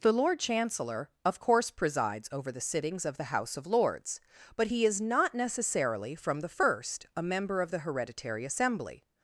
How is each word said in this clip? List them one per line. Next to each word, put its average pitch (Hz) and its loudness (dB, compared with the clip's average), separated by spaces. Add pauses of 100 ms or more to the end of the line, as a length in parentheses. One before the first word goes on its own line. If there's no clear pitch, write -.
The 226 6
Lord 285 2
Chancellor 143 -2 (120)
of 185 0
course 233 4
presides 117 0
over 135 -6
the 123 -10
sittings 165 -2
of 143 -2
the 139 -4
House 110 0
of 139 -10
Lords, 185 0 (340)
but 226 2
he 233 2
is 208 4
not 247 2
necessarily, 143 0
from 151 -2
the 165 -6
first, - 0 (100)
a 165 -2
member 190 -2
of 175 -2
the 180 -2
hereditary 123 -4
assembly. 139 -2 (180)